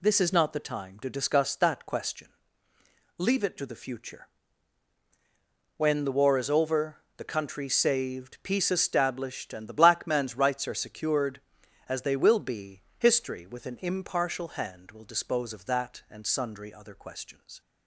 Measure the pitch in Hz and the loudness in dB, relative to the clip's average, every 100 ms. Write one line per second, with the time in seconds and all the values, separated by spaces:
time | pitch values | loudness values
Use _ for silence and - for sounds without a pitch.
0 | 190 202 170 180 156 147 - 117 95 101 | 2 2 2 4 2 -2 -6 -8 -8 -8
1 | 131 135 - 143 135 - 170 143 - 120 | -6 -4 2 2 2 2 2 2 -4 -4
2 | - - - _ _ _ _ _ _ _ | -4 -10 -18 _ _ _ _ _ _ _
3 | _ - 185 262 202 - 131 117 - 117 | _ -2 0 2 0 -4 -10 -8 -8 -10
4 | - - - _ _ _ _ _ _ _ | -10 -16 -20 _ _ _ _ _ _ _
5 | _ _ _ _ _ _ _ _ 151 151 | _ _ _ _ _ _ _ _ 2 4
6 | 143 131 143 131 123 151 151 156 156 151 | 0 4 4 4 2 2 2 0 -2 -10
7 | _ - - 156 151 - 139 - 151 135 | _ -14 -4 -2 -2 -8 -2 0 2 2
8 | 131 131 127 - - 196 - 180 - 151 | -2 -6 -10 -16 -4 -2 0 0 2 2
9 | 135 127 131 - - 113 110 113 165 170 | 2 0 -8 -8 -10 -10 -8 6 6 6
10 | - 151 135 120 139 135 - 107 - - | 0 0 0 2 2 2 -6 -6 -8 -6
11 | 156 151 139 131 _ _ _ _ - 131 | 0 2 0 -4 _ _ _ _ -4 -2
12 | 139 135 180 226 127 110 98 98 _ _ | 0 4 6 4 0 -6 -8 -16 _ _
13 | 240 - - 95 90 120 127 123 180 190 | 4 4 -2 -10 -10 -10 -8 -6 -4 -4
14 | 185 180 170 - 170 - 107 92 92 107 | -2 -2 -2 -4 -8 -6 -6 -8 -18 -18
15 | 110 110 - 127 120 107 - 123 123 - | -8 -8 -2 -2 -2 -10 -2 -2 -2 -12
16 | _ 110 107 - 117 104 104 104 104 98 | _ -10 -4 -2 -4 -6 -12 -14 -16 -14
17 | 87 - - - - - _ _ | -14 -12 -14 -18 -20 -20 _ _